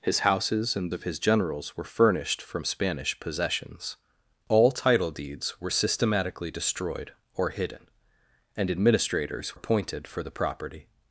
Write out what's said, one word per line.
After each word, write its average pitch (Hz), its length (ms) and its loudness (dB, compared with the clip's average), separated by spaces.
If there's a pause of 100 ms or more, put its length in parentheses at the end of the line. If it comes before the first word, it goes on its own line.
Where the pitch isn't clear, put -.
His - 180 0
houses 107 560 0
and 90 180 -2
of 87 100 -8
his 82 160 -4
generals 90 560 0
were 80 80 -6
furnished 95 580 2
from - 220 -6
Spanish - 560 -2
possessions, - 760 -4 (500)
all 113 240 8
title 104 400 2
deeds 71 480 -8
were 90 120 -4
systematically 95 800 0
destroyed - 600 -4 (240)
or 90 140 0
hidden, - 380 -6 (680)
and 95 140 0
administrators 92 880 2
appointed 95 540 -2
for - 160 -6
the 73 80 -8
property. 76 560 -4 (240)